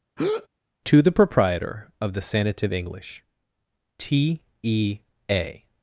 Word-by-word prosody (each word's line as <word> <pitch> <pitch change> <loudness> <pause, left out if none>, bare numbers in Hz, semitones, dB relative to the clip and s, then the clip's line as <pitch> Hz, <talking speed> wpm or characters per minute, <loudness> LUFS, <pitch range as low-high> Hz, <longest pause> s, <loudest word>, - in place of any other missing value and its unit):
To 150 - +8
the 185 +5 +5
Proprietor 110 - +2
of 105 -2 -4
the 100 - -5
Sanative 105 0 -2
English 90 +1 -8 0.7
T 155 +3 -1 0.2
E 110 -2 -1 0.3
A. 95 -4 -2
105 Hz, 105 wpm, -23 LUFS, 95-140 Hz, 0.7 s, To